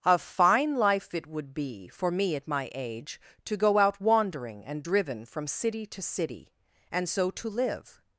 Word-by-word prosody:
A 180 0 +7
fine 215 - +4
life 200 -6 +2
it 170 -1 -4
would 155 -3 -8
be 125 - -6
for 180 - -2
me 180 -2 0
at 140 +1 -8
my 140 -4 -2
age 120 0 -8 0.2
to 215 - -2
go 210 0 +4
out 200 -1 +5
wandering 175 - +1
and 150 +1 -7
driven 145 - 0
from 150 +5 -7
city 220 +8 -2
to 195 - -11
city, 170 -2 -4 0.4
and 180 -1 -1
so 185 -2 +1
to 225 - -6
live. 245 +4 -3
180 Hz, 185 wpm, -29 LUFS, 145-205 Hz, 0.4 s, A